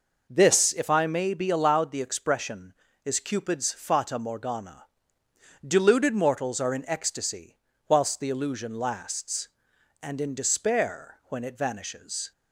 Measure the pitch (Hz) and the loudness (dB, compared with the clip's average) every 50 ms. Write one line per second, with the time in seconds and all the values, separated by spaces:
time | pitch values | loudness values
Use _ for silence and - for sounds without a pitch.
0 | _ _ _ _ _ _ 127 143 196 - - - - - - 156 156 - 151 156 | _ _ _ _ _ _ 4 6 8 8 8 6 4 2 0 -2 0 2 2 2
1 | 160 160 160 170 185 190 196 160 190 185 175 160 156 151 151 160 160 143 139 139 | 2 2 0 -2 -2 -2 -4 -2 -2 -2 0 4 4 4 4 4 2 -2 -4 -6
2 | 127 - - - _ 156 143 - - - 110 95 90 90 _ _ _ _ _ _ | -4 -4 -6 -4 _ 0 0 0 -2 -10 -10 -12 -14 -18 _ _ _ _ _ _
3 | _ 139 131 - - - 208 196 180 - 175 139 123 - - - - - 170 147 | _ -4 -4 -4 -4 -2 -4 -4 -2 -2 -4 -2 -2 -6 -6 -6 -2 0 0 0
4 | 127 - 135 120 113 113 117 110 123 123 120 113 101 90 80 - - _ _ _ | 2 -2 -6 -6 -6 -6 -8 -6 -6 -6 -6 -6 -8 -12 -18 -20 -20 _ _ _
5 | _ _ _ _ _ _ _ _ _ - - _ - 139 156 190 190 202 233 262 | _ _ _ _ _ _ _ _ _ -20 -20 _ -4 2 2 6 8 8 6 6
6 | 240 294 226 208 170 147 131 - 135 127 120 - 135 127 131 131 - - 160 156 | 4 2 2 4 4 2 2 2 -4 -4 -2 -2 -2 0 -2 -2 -4 -6 -6 -4
7 | - - - 127 - - - 92 82 - _ _ _ _ _ _ _ _ 151 147 | -4 -6 -6 -4 -6 -6 -8 -8 -16 -20 _ _ _ _ _ _ _ _ 4 4
8 | 135 - - - 143 135 131 131 143 143 131 107 117 113 113 113 120 123 117 95 | 4 2 -4 -4 -4 -4 -4 -2 -4 -4 -4 -6 -8 -8 -6 -4 -2 -4 -4 -4
9 | - - - - - - - - - _ _ _ _ _ _ _ _ _ _ _ | -8 -10 -10 -10 -8 -8 -8 -8 -8 _ _ _ _ _ _ _ _ _ _ _
10 | - 151 143 131 147 143 135 135 131 - - - - 220 240 240 165 104 87 76 | -10 -8 -6 -4 -4 -4 -4 -4 -2 -2 -2 0 0 0 2 2 0 -2 -4 -10
11 | - - - _ _ _ 135 123 120 131 135 - 143 127 110 101 92 - - - | -16 -20 -20 _ _ _ -8 -6 -6 -8 -4 -4 -4 -4 -4 -6 -12 -14 -14 -14
12 | - - - - - - _ _ _ _ | -12 -10 -8 -8 -8 -10 _ _ _ _